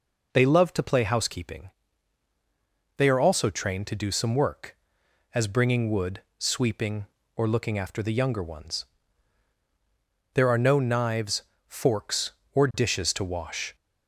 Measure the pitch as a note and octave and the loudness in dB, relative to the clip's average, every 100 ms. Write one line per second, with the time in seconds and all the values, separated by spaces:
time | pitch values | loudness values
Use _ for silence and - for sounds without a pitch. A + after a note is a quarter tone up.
0 | _ _ _ B2+ C3 D#3+ F3+ - - C3 | _ _ _ 2 6 6 4 0 0 0
1 | G#2 A#2+ - - E2+ D2 F#2 _ _ _ | 2 0 -2 -8 -12 -14 -16 _ _ _
2 | _ _ _ _ _ _ _ _ _ - | _ _ _ _ _ _ _ _ _ 2
3 | C#3 C3 D#3+ F#3 A2+ - G2+ F#2+ G#2 G#2 | 4 6 4 4 -2 -2 -4 -4 -6 -4
4 | G#2 - A#2 B2+ B2 - - _ _ _ | -4 -2 -2 0 0 -4 -18 _ _ _
5 | _ _ _ B2 G#2+ B2 B2 B2 A2+ G#2 | _ _ _ -4 0 2 2 2 0 0
6 | F2+ G2 _ _ - - A#2+ - G#2+ G#2 | -2 -8 _ _ -6 0 -2 0 -4 -4
7 | G2+ _ _ - A2+ A2+ - G#2 F#2+ - | -10 _ _ -4 0 0 0 -4 -4 -4
8 | G#2+ A2 C3 A2 E2 D#2 D#2+ - - _ | -2 0 0 -2 -6 -10 -10 -10 -10 _
9 | _ _ _ _ _ _ _ _ _ _ | _ _ _ _ _ _ _ _ _ _
10 | _ _ _ - B2+ A#2+ B2+ C#3+ B2 A#2+ | _ _ _ 0 2 4 4 4 2 0
11 | A#2 A2+ G#2 - _ _ _ - C#3 G#2+ | 0 -2 -4 -6 _ _ _ 0 2 2
12 | - - - _ _ C#3 C#3 - A#2 - | -2 -6 -6 _ _ 2 2 2 -2 0
13 | F2 - F#2 F2 D#2+ - - - _ _ | -2 -2 -4 -6 -8 -10 -10 -12 _ _